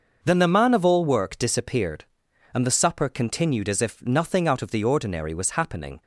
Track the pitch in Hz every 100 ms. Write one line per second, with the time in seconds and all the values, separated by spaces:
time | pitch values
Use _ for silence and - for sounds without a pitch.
0 | _ _ 147 180 175 190 247 233 180 175
1 | 160 123 95 - 120 - - 127 87 76
2 | - _ _ _ _ 123 127 - 175 -
3 | 143 - 117 - 170 120 101 98 113 -
4 | - 135 170 190 165 131 110 110 107 147
5 | 113 85 78 82 - - 160 90 71 69